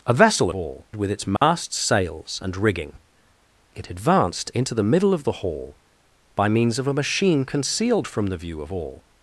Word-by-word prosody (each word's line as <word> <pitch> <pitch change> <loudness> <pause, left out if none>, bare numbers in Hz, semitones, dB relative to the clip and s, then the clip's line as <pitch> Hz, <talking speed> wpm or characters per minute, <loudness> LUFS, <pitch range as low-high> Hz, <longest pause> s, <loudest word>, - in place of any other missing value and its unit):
A - - +3
vessel 220 +1 +6
all 90 -8 -9
with 100 -1 -3
its 105 - -4
masts, 150 +13 +1
sails, 95 -9 -1
and 95 0 -7
rigging; 105 -3 -1 0.8
it - - -14
advanced 90 +4 +1
into 125 +2 -2
the 110 -3 0
middle 190 - +4
of 160 -6 -2
the - - 0
hall, - - -8 0.6
by 100 +1 +2
means 115 +2 +2
of 135 +1 -3
a 140 - +1
machine 150 0 +2
concealed 150 - 0
from 110 -4 -3
the 95 -1 -5
view 80 -2 -10
of 75 - -12
all. - - -9
115 Hz, 180 wpm, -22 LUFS, 95-150 Hz, 0.8 s, vessel